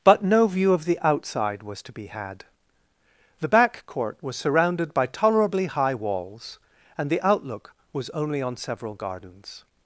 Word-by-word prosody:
But 200 +2 +8
no 220 +4 +5
view 190 -1 +3
of 165 -4 0
the 175 -1 +1
outside 110 -9 0
was 105 -1 -12
to - - -16
be 105 -2 -13
had. 95 -3 -11 0.9
The 155 - -3
back 230 +5 +4
court - - -6
was 130 -4 -7
surrounded 165 +3 +1
by 130 -1 +2
tolerably 210 - +2
high 135 -5 0
walls, 105 -1 -7 0.4
and 145 -2 -4
the 170 - 0
outlook 140 - -1 0.2
was 135 -5 -6
only 150 -2 -3
on 125 -2 -5
several 115 -3 -7
gardens. 95 -1 -12
140 Hz, 165 wpm, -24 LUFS, -, 0.9 s, But